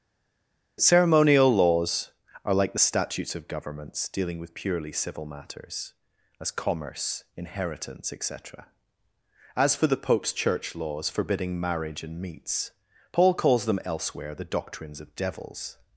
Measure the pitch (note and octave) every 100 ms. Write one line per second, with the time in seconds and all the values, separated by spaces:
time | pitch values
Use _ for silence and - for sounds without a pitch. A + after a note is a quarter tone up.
0 | _ _ _ _ _ _ _ - - F3
1 | F3 D#3 D3+ C#3+ C3+ G#2+ F2 E2+ E2+ -
2 | - _ _ - - G2 G2 G2+ - G2+
3 | F2+ - F2 E2+ D2+ D2+ D2+ D2 D2+ -
4 | - - F2+ E2+ E2+ - G2+ F2 D#2 -
5 | F2+ D#2 D2+ D2 - - - - - _
6 | _ _ _ _ D#2+ - G#2 E2+ C#2+ C#2+
7 | - - _ - E2+ G2+ F2+ D2+ - B1+
8 | - - - - - - - _ _ _
9 | _ _ _ _ - - C#3+ - D3+ C3+
10 | - A2+ - - A2+ F2+ - E2+ D#2+ D2+
11 | - - F#2 G2 F#2 F2+ F2 E2+ D#2 D2+
12 | D#2+ E2 F#2 D#2 - - - _ _ _
13 | _ - F#3 F3+ D3+ B2 G#2+ G2 F2+ E2
14 | - D2+ D2 D2+ E2+ F2 - - D#2 D2
15 | D2+ - F#2 - - - - - _